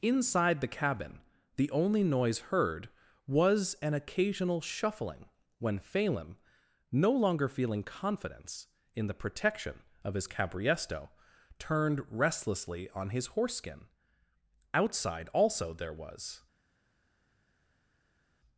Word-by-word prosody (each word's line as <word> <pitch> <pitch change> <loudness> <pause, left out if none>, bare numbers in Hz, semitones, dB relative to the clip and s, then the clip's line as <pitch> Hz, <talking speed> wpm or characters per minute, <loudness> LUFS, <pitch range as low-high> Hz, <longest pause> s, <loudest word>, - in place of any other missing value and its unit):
Inside 215 - +4
the 130 - 0
cabin 140 +2 -2 0.4
the 135 +2 +3
only 195 +9 +3
noise 125 - +3
heard - - 0 0.4
was 190 +7 +4
an 150 0 0
occasional 180 +4 0
shuffling, 215 +5 -4 0.3
when 110 -3 -1
Phelim, 100 - -1 0.5
no 150 - +5
longer 190 - +3
feeling 125 -6 -1
confidence 200 - -6 0.3
in 110 - -2
the 105 - -3
protection 215 +1 -2 0.2
of - - -5
his - - -1
cabriesto, - - -1 0.5
turned 155 -2 +1
restlessly 100 - -1
on 95 0 -6
his 125 +1 -2
horseskin. 245 +2 -3 1.0
Outside - - -2
also 215 - +3
there 80 -1 -7
was 80 0 -10
150 Hz, 105 wpm, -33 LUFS, -, 1.0 s, no